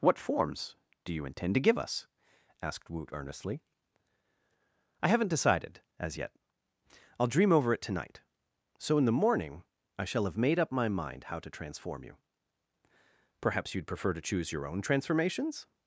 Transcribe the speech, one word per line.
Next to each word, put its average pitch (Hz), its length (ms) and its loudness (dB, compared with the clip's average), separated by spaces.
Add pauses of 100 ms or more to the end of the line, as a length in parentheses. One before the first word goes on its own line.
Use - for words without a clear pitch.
"What 170 160 6
forms - 580 -4 (300)
do 87 80 -4
you 76 120 -4
intend 87 280 -4
to 123 60 4
give 214 180 4
us?" - 300 -8 (520)
asked - 300 -8
Woot 82 220 -8
earnestly. 76 500 -8 (1400)
"I - 60 4
haven't 226 180 4
decided, 131 540 2 (180)
as 80 180 -4
yet. 69 180 -8 (880)
I'll 120 160 2
dream 190 160 6
over 131 220 6
it - 80 -2
tonight, - 400 -6 (580)
so - 180 0
in 147 60 4
the 120 160 4
morning 92 460 0 (320)
I 95 60 -2
shall 104 220 0
have 87 120 -2
made 147 220 4
up 165 100 0
my 123 180 0
mind 73 360 -4
how 85 160 -8
to 78 100 -12
transform 73 540 -10
you. 53 120 -16 (1200)
Perhaps 98 340 0
you'd 87 140 -4
prefer 90 260 -2
to 80 80 -6
choose 87 300 -2
your 71 160 -4
own 87 140 -4
transformations?" 165 840 0 (220)